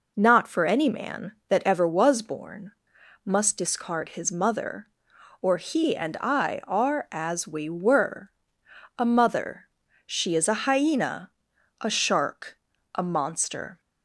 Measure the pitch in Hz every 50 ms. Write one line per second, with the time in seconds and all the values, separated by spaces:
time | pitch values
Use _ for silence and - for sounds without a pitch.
0 | _ _ _ 214 202 226 240 226 - - - 185 165 175 196 269 311 262 - -
1 | - - - - - 180 - _ _ _ 196 175 - 190 190 180 175 170 165 180
2 | 226 285 277 226 220 - 143 - - - - 214 196 196 _ _ _ _ _ -
3 | - - - _ _ 196 190 202 214 - - - 175 - - - - - 170 160
4 | - - - - 170 - 175 170 185 226 226 - - - - 202 214 _ _ _
5 | _ _ _ - - - - _ - 185 180 175 - - - 320 320 294 - -
6 | 165 160 156 - - 233 285 277 170 - - - - - 190 202 240 277 294 294
7 | - _ - 160 160 165 175 170 - - 151 156 151 156 170 170 180 220 277 247
8 | 196 - - - 196 - _ _ _ _ _ _ _ _ - - - - _ -
9 | 240 240 240 240 240 226 - - - - - - - _ _ _ _ _ _ _
10 | _ - - - - 196 165 160 - 214 214 208 - 269 269 269 285 320 311 247
11 | 160 131 - - 180 - _ _ _ _ _ _ _ _ _ _ - 220 - -
12 | - - 202 165 143 - - _ - - - _ _ _ _ _ _ _ - -
13 | 180 180 170 156 139 156 165 - - - - 131 - - 190 _ _ _ _ _